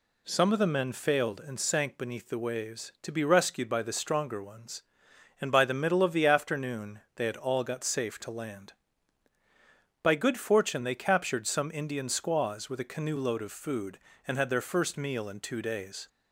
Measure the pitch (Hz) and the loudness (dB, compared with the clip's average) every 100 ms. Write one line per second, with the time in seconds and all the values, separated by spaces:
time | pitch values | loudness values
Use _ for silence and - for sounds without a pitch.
0 | _ _ - - 185 214 196 143 127 117 | _ _ -4 2 4 4 4 2 0 -2
1 | - 143 117 101 151 131 - 160 143 - | 2 4 2 -2 -10 -4 0 0 0 -4
2 | 123 120 - 120 117 117 110 113 - _ | -8 -8 -6 -4 -2 -2 -6 -10 -16 _
3 | - 156 143 180 - - 117 120 113 - | -6 -2 6 6 6 -4 0 0 0 -4
4 | - 151 147 107 98 110 113 - _ _ | -2 -2 -2 -6 -8 -16 -14 -14 _ _
5 | _ - - _ 139 135 127 131 160 180 | _ -20 -20 _ 4 6 6 2 2 4
6 | 185 165 151 147 - 147 127 117 104 107 | 4 6 6 6 4 -4 -2 -6 -8 -14
7 | _ - 117 107 131 131 127 127 - - | _ -4 -2 -2 0 0 0 -4 -2 0
8 | 110 - - 117 113 98 98 - _ _ | -2 -6 -10 -8 -8 -10 -18 -20 _ _
9 | _ _ _ _ _ _ _ _ _ _ | _ _ _ _ _ _ _ _ _ _
10 | 165 156 247 254 - 208 208 143 123 127 | 2 4 2 0 4 4 4 -4 -4 -2
11 | - 190 - 123 110 - 143 160 151 143 | 2 2 2 -4 -2 -2 -4 -6 -6 -4
12 | 131 - - 160 117 107 - 127 123 - | -2 -4 0 0 0 -4 -8 -8 -6 -6
13 | 156 147 127 113 104 - - 127 98 92 | -4 -2 0 -2 -4 -8 -4 -4 -4 -10
14 | - - - 131 131 123 - 180 170 - | -20 -12 -6 -2 2 0 0 0 0 -4
15 | 143 123 104 101 - 117 110 110 95 - | -4 -4 -4 -8 -6 -4 -2 -4 -6 -12
16 | - _ _ | -14 _ _